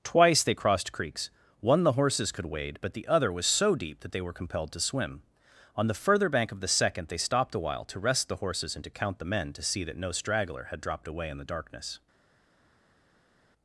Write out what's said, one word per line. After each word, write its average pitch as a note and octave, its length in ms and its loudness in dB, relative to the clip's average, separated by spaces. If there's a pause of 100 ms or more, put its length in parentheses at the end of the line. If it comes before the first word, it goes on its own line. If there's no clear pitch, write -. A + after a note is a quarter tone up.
Twice E3+ 400 8
they A2+ 120 2
crossed - 360 2
creeks. - 380 -6 (300)
One C#3+ 240 4
the D3+ 100 6
horses C3 380 2
could - 160 -8
wade, D2 340 -6
but G2+ 120 -4
the - 140 -10
other C#3+ 240 4
was F2+ 140 -4
so G3+ 300 4
deep E2+ 260 -8
that - 100 -10
they F#2+ 100 -4
were F2 120 -6
compelled E2 380 -4
to E2+ 80 -12
swim. D#2+ 420 -4 (540)
On G#2+ 120 2
the A2 60 2
further G3+ 340 2
bank B2 240 2
of G2+ 80 -10
the F#2 80 -6
second F2+ 400 0
they E2+ 120 -6
stopped - 360 0
a G#2 40 0
while D2 260 -4
to - 140 -10
rest B2 280 0
the F#2 100 -4
horses F2 380 -4
and E2 80 -10
to - 60 -12
count G2+ 300 -4
the E2 60 -8
men E2+ 280 -2
to - 80 -12
see - 220 -2
that D#2+ 140 -8
no F2+ 140 -4
straggler F2 540 -2
had D#2+ 160 -10
dropped D#2 260 -6
away D#2+ 220 -6
in C#2 80 -8
the C#2+ 80 -10
darkness. - 560 -8 (1600)